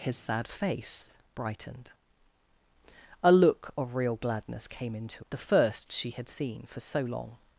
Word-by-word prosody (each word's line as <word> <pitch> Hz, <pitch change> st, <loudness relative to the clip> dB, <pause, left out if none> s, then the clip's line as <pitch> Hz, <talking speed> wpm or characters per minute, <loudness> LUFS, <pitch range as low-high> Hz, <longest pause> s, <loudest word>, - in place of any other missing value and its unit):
His 130 Hz, -1 st, +1 dB
sad 115 Hz, -1 st, +1 dB
face -, -, +3 dB, 0.2 s
brightened. 115 Hz, +3 st, -7 dB, 1.3 s
A 175 Hz, -, +7 dB
look 180 Hz, -2 st, +5 dB
of 130 Hz, -3 st, -6 dB
real 125 Hz, -2 st, -1 dB
gladness 110 Hz, -1 st, -3 dB
came 120 Hz, -3 st, -9 dB
into; 110 Hz, +1 st, -6 dB
the -, -, -8 dB
first -, -, +1 dB
she 120 Hz, -, -1 dB
had 125 Hz, +1 st, -12 dB
seen 130 Hz, -7 st, -2 dB
for -, -, -13 dB
so 150 Hz, -, +3 dB
long. 120 Hz, -2 st, -9 dB
120 Hz, 150 wpm, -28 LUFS, 115-130 Hz, 1.3 s, A